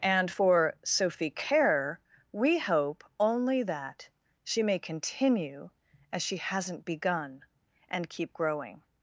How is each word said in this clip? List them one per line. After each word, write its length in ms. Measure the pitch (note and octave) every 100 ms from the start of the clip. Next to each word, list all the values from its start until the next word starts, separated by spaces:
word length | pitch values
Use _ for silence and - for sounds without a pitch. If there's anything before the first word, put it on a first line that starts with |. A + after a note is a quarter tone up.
And 300 | F#3+ F#3+ F3+
for 480 | - F#3+ F3 D#3+ -
Sophie 460 | - - F#3 - D#3
Kerr 680 | - - D4+ B3+ D3 C#3 E3+ _ _ _
we 260 | G3+ C4+ E4+
hope 460 | G#3 D#3+ C#3+ D3+ - -
only 440 | G#3+ A#3+ B3 C4
that 440 | G#3 D3+ C3+ - - _ _ _
she 180 | - A3+
may 160 | G#3+ F#3+
continue 920 | - D#3+ - - C4+ A#3 D3 C#3 - _ _ _ _
as 100 | F3
she 140 | - F3+
hasn't 480 | - F#3+ F#3 E3+
begun 580 | E3 D#3 F#3 E3+ C#3+ C3+ - _ _ _ _
and 200 | F#3 E3
keep 240 | - E3
growing. 500 | - D#3+ D3+ A#2 G#2 _ _